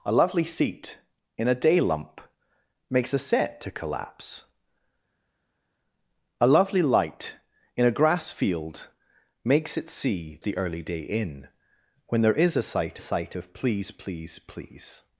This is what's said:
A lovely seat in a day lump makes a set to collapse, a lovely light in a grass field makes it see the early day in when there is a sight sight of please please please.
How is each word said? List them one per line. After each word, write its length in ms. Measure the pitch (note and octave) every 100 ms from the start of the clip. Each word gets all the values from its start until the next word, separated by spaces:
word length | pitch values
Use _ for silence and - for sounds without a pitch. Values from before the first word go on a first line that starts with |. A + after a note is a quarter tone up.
A 80 | G#2
lovely 320 | A#2 F3+ -
seat 540 | D#3+ - C3+ F2 - - _ _ _ -
in 100 | A#2
a 60 |
day 260 | B2+ D#3+ F3+
lump 420 | G#2+ D#2 D2+ - - _ _ _ _ _ _
makes 240 | B2+ A#2+
a 60 | C3+
set 420 | - A#3+ D#3+ -
to 100 | G2+
collapse, 760 | - D#2 C#2+ - - - - - _ _ _ _ _ _ _ _ _ _ _ _ _ _ _ _ _ _ _
a 80 | B2
lovely 340 | D#3 F#3+ F#3+
light 560 | D3+ A2 E2 - - - _ _ _ -
in 80 |
a 80 | B2
grass 400 | A#2 D#3 E3+ -
field 560 | - A2 E2+ D#2+ - - _ _ _ _ _
makes 320 | A#2 D3 D#3 -
it 140 | -
see 480 | - C#3 F#2+ D#2+ D#2
the 120 | G#2 F#2+
early 260 | F#2 E2+
day 180 | D#2+ E2+
in 500 | D2+ G#2+ F#2+ C#2 - _ _ _ _ _ _
when 140 | A#2
there 120 | A2
is 220 | B2 F3 C#3+
a 60 |
sight 400 | - F#2 E2 -
sight 380 | - F2+ E2+ F#2
of 160 | -
please 400 | - C3 G2+ F#2+
please 480 | - - E2+ D#2+ -
please. 600 | - - - - - - _